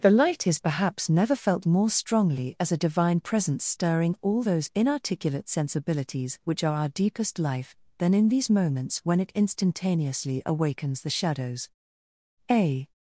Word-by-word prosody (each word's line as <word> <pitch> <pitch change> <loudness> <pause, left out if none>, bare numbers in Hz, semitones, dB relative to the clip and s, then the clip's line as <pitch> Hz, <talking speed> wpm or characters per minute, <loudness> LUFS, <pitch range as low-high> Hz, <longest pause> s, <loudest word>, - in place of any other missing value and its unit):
The 200 - +8
light 275 - +4
is 165 -3 +3
perhaps 175 +2 -1
never 205 - +4
felt 195 -7 -1
more 190 +6 +4
strongly 170 - +1
as 175 -1 -1
a 170 - +2
divine 170 +2 +1
presence 170 -7 -1
stirring 170 0 +1
all 210 +5 0
those 170 - 0
inarticulate 200 - -1
sensibilities 145 -4 -2
which 165 0 -2
are 155 -1 +1
our 150 0 -1
deepest 205 +6 -2
life, 135 -5 -4 0.2
than 175 +1 +2
in 215 +2 +5
these 255 -1 +1
moments 155 -11 +1
when 175 +1 +2
it 190 - -5
instantaneously 175 -9 -1
awakens 145 -4 -2
the 155 - -7
shadows. 130 -7 -3 0.8
A 155 - +2
170 Hz, 150 wpm, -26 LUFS, 145-200 Hz, 0.8 s, The